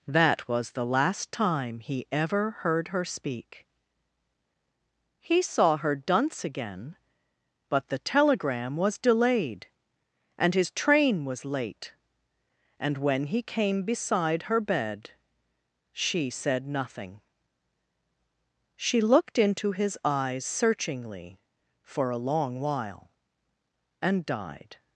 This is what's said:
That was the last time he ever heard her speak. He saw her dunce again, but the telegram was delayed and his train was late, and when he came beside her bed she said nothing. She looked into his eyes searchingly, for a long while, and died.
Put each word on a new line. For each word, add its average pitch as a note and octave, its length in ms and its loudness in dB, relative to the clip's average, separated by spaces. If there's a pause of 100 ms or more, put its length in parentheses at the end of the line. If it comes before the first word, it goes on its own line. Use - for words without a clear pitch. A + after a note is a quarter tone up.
That D3+ 400 4
was A#2+ 240 -2
the A#2+ 140 -2
last C3 460 0
time C#3 480 -2
he B2+ 320 -6
ever G3 400 0
heard E3 380 -2
her F#3 160 -2
speak. - 600 -8 (1500)
He E4+ 220 2
saw E3+ 360 4
her D3 180 0
dunce F#3+ 480 0
again, B2 520 -6 (760)
but - 200 0
the C3 100 -2
telegram D3 760 2
was F#3+ 220 0
delayed A3+ 680 2 (680)
and F3+ 180 2
his F#3 160 2
train C#4+ 520 4
was C3 220 -6
late, C3+ 480 -6 (840)
and C#3+ 180 -2
when C#3 300 0
he G#3+ 160 -2
came G3 400 0
beside F3 600 0
her A3+ 160 0
bed A#2 520 -4 (840)
she D3+ 360 -2
said C3 360 -2
nothing. A#2+ 540 -6 (1600)
She - 260 2
looked A#3+ 360 4
into G3+ 360 2
his G3+ 300 -2
eyes C3 420 0
searchingly, A#2 920 -4 (460)
for C3 260 -2
a A#2+ 80 -2
long B2+ 420 -2
while, C3 520 -4 (920)
and F#3 240 0
died. F#2+ 520 -6 (180)